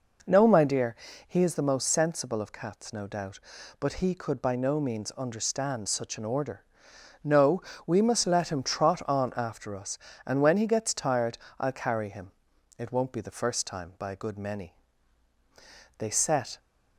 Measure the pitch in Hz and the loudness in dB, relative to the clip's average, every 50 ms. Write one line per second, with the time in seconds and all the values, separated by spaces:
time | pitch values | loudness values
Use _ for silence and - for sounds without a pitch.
0 | _ _ _ _ - - 180 196 220 233 202 165 151 135 139 135 123 117 113 - | _ _ _ _ -2 4 6 6 8 8 8 8 6 6 2 0 0 -2 -4 -10
1 | - - - - - _ - 180 180 170 - - 143 143 135 131 - - 117 170 | -20 -20 -20 -20 -20 _ 2 2 2 2 2 0 0 0 0 0 0 0 2 2
2 | 160 170 165 - - 127 120 107 104 - - - - 110 98 _ - - - 107 | 2 0 0 -6 -6 -4 -4 -4 -4 -6 -8 -12 -12 -12 -12 _ -14 -10 -8 -8
3 | 101 101 117 104 98 95 95 - _ - - - - - - _ 139 143 - - | -8 -6 -6 -6 -6 -8 -10 -16 _ -20 -20 -20 -20 -20 -10 _ -4 -4 -2 -2
4 | 185 185 175 - - - 143 120 - 127 123 123 127 135 147 156 147 131 113 110 | -2 -2 -2 -2 -4 -6 -4 -2 -2 -2 0 0 0 0 0 0 -2 -2 -2 -4
5 | 104 - - - 131 123 113 110 - - - - 135 143 135 117 101 92 - - | -6 -8 -8 -8 -8 -8 -6 -6 -6 -4 -4 -4 -4 -4 -4 -6 -4 -6 -6 -6
6 | 120 - - - 107 107 123 143 147 123 98 - _ _ _ _ - - - - | -6 -10 -8 -8 -4 -2 -2 -2 -2 -4 -8 -12 _ _ _ _ -20 -20 -20 -20
7 | - - - _ - 147 147 147 139 139 170 190 - - - - - - 165 196 | -20 -20 -20 _ 0 4 6 8 8 6 4 2 -4 -14 -18 -14 -4 2 2 4
8 | 220 233 240 - - 190 175 175 160 - 165 139 127 - - - 156 156 180 165 | 4 4 2 2 2 2 2 2 2 0 -4 -4 -2 -4 0 4 4 4 4 2
9 | - - 139 135 131 120 - 127 117 113 107 - - 107 101 95 101 - - - | -2 0 2 2 2 0 -2 -4 -6 -6 -8 -10 -10 -10 -10 -10 -8 -12 -12 -12
10 | - - - - - - 131 139 143 151 170 202 226 208 226 220 220 - - - | -14 -20 -20 -16 -6 -2 2 4 6 6 6 4 2 2 2 0 0 -2 -6 -2
11 | - 139 127 123 117 117 117 - - - - - - 135 127 - - 131 117 110 | 0 2 2 2 2 0 -2 -8 -20 -20 -8 -4 -4 -4 -4 -2 -2 -2 0 0
12 | 107 101 98 104 90 98 _ _ _ _ _ _ _ _ - - 123 110 123 127 | -2 -4 -8 -12 -14 -16 _ _ _ _ _ _ _ _ -12 -12 -10 -2 -2 -2
13 | 131 131 - 113 98 98 - - - 120 120 - - - - 92 85 85 92 _ | -2 -2 -4 -8 -8 -8 -8 -4 -4 -2 -2 -2 -6 -6 -8 -10 -10 -12 -10 _
14 | 101 98 98 - - 110 98 104 101 101 104 104 90 85 _ _ _ _ _ _ | -6 -6 -6 -6 -8 -8 -6 -6 -6 -6 -6 -8 -10 -14 _ _ _ _ _ _
15 | _ _ _ _ _ _ _ _ _ _ _ - - - - - - _ _ - | _ _ _ _ _ _ _ _ _ _ _ -20 -20 -20 -20 -20 -20 _ _ -8
16 | 113 107 - - - - 156 139 107 - - - _ _ _ _ _ _ _ | -8 -2 0 0 2 2 2 0 0 -4 -12 -16 _ _ _ _ _ _ _